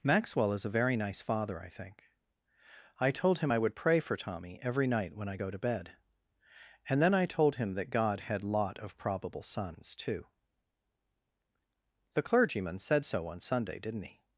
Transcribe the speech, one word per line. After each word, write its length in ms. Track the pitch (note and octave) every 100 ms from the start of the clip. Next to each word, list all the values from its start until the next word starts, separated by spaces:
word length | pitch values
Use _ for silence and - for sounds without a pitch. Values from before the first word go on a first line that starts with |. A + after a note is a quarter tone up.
Maxwell 500 | C#3 F3+ A3+ - G#2+
is 120 | G2+
a 40 | G#2
very 280 | A2+ B2+ A#2+
nice 240 | G2+ G2
father, 400 | - A2 G#2+ E2+
I 80 | F2
think. 360 | - F#2+ - _ _ _ _ _ _ - - - -
I 120 | C3
told 280 | - F#3 F#3
him 140 | D3
I 80 | A#2
would 160 | A2
pray 260 | - D#3+ E3
for 160 | - A2
Tommy 440 | - F2 F2 F#2
every 240 | B2+ B2+ C3
night 280 | A#2 F2+
when 140 | G#2 G2+
I 80 |
go 160 | F#2+ F#2+
to 80 | F#2+
bed, 380 | A#2+ A2 F2 - _ _ _ _ _ - - - -
and 140 | C#3
then 120 | E3+
I 120 | G3 F3+
told 300 | - D3+ B2+
him 180 | G#2+
that 160 | F#2+ F#2+
God 320 | A#2+ A2 G2+
had 220 | - G2+
lot 340 | G2+ G#2 G2 -
of 180 | G#2 -
probable 460 | G#2+ F#2+ F2+ -
sons, 540 | - - G2 - - -
too 300 | - G2 - _ _ _ _ _ _ _ _ _ _ _ _ _ _ _ _ _ _ -
the 60 |
clergyman 560 | - A#3+ A3 G#2+ F2+ F#2
said 280 | - D3
so 220 | C#3 F#2 E2
on 140 | E2+
Sunday, 400 | - B2 A2+ -
didn't 240 | G#2+ A2
he? 160 | F2 - _